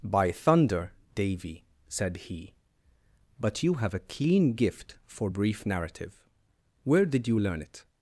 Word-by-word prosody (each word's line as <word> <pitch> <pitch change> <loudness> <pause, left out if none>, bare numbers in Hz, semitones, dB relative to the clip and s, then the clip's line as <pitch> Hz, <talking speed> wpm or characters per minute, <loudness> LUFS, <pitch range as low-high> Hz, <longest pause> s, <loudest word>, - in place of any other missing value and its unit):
"By 100 -4 +2
thunder, 105 - +4 0.2
Davy," 90 -5 -4 0.2
said 95 -3 -3
he, 90 -3 -13 0.9
"but 105 +2 -2
you 175 +2 +3
have 110 - -3
a 95 - -3
keen 150 - +2
gift 115 -4 -2
for 105 - -5
brief 100 +3 -2
narrative. 85 -5 -5 0.6
Where 170 +9 +6
did 135 -9 -1
you 115 -2 +3
learn 95 -7 0
it?" 75 - -15
105 Hz, 140 wpm, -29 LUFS, 90-125 Hz, 0.9 s, Where